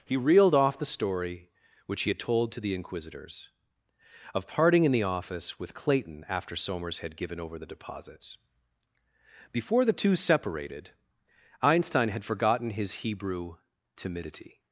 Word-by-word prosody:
He 130 - 0
reeled 165 +6 +7
off 135 0 +4
the 150 - -3
story 90 -9 -4 0.4
which - - -2
he - - +2
had - - 0
told 115 -1 0
to 120 +1 -8
the 100 -2 -2
inquisitors 85 -3 -9 0.8
of 95 0 -3
parting 170 +2 +5
in 150 - +5
the 120 -4 +3
office 90 -2 -4
with - - -10
Clayton 90 - -1
after - - -5
Somers 85 -3 -2
had 80 -1 -9
given 85 0 -7
over 80 -1 -9
the - - -12
deposits. - - -10 1.1
Before 235 - +2
the 220 - +4
two 200 -2 +3
separated, 150 - 0 0.7
Einstein 145 -5 +4
had 100 - -6
forgotten 115 +2 +1
his 105 -1 -4
Hebrew 95 -6 -5 0.4
timidity. 85 -4 -9
105 Hz, 145 wpm, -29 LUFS, 90-140 Hz, 1.1 s, reeled